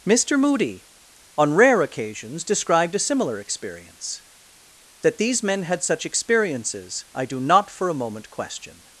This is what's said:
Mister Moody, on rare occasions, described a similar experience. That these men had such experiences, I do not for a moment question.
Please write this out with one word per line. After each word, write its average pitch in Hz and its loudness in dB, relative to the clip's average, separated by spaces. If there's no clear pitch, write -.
Mister 240 2
Moody, 247 0
on 151 4
rare 220 6
occasions, 117 -6
described 175 0
a 202 0
similar 196 0
experience. 87 -10
That 156 2
these 233 0
men 196 -2
had 170 -2
such 165 -2
experiences, 143 -2
I 131 -4
do 131 -8
not 175 4
for - -4
a 160 -4
moment 110 -8
question. - -12